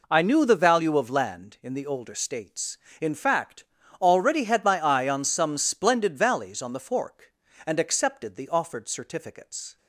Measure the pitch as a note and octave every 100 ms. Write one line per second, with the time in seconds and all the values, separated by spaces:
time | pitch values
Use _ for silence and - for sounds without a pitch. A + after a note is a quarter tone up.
0 | _ D#3+ F3+ D#4 C4+ F#3+ E3+ E3+ D#3+ D3+
1 | A#2 C3+ A#2 F2+ G2 - B2 C3 C#3 C3+
2 | G2+ - - B2 F#2+ - - - _ -
3 | D#3+ D3+ C#4 G#3 G#2+ - _ _ _ -
4 | F3+ F#3 G#3+ D#4+ G#3+ A3+ G3 F#3 D#3 C3
5 | C3+ C#3 C#3 - D#3 D3 - - G3+ B3
6 | G3+ C3+ A3+ G3 F#2+ G#2 A#3+ - - B3
7 | - _ - _ _ _ - D#3+ D#3+ -
8 | C4+ - G#2+ - C3+ E3 D#3+ A#2+ G#2 -
9 | B2 E3 A2 - - - - _